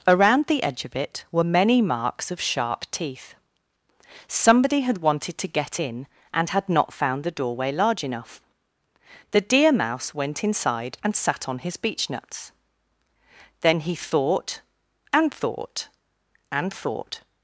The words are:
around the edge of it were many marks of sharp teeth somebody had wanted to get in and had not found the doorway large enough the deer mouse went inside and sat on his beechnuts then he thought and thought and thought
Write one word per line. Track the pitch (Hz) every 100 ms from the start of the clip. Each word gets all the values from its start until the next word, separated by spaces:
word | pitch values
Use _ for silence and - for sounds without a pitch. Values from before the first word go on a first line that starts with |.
| -
around | 180 196 262 302
the | 302
edge | - 127
of | 135
it | 127 147 - -
were | 165
many | 170 175 208 247
marks | 196 120 117 - -
of | 180
sharp | - - 120 - -
teeth | - 160 127 - - _ _ _ _ _ _ _ - -
somebody | - - 240 254 285
had | 254 190
wanted | 156 147 - 165
to | 170
get | 156 143 -
in | 143 117 - _ _
and | 165 165
had | 196 -
not | 165 -
found | - 139 135
the | 160
doorway | 165 127 120 131
large | 147 214 220
enough | 139 120 117 - _ _ _ _ _ _ _ - _
the | 208
deer | 196 262 311
mouse | 240 117 127 -
went | 147 143 151
inside | 214 214 139 117 123 -
and | 208
sat | - - 147 -
on | 127
his | 175 -
beechnuts | 220 - - 131 _ - - _ _ _ _ _ _ _ _ - - _
then | 165 165
he | 156
thought | 165 - 151 139 185 - - _ _ _ _ _
and | 294 320
thought | - 127 - - - - _ _ _ _ _ _
and | 139 180
thought | - 139 110 - - _ _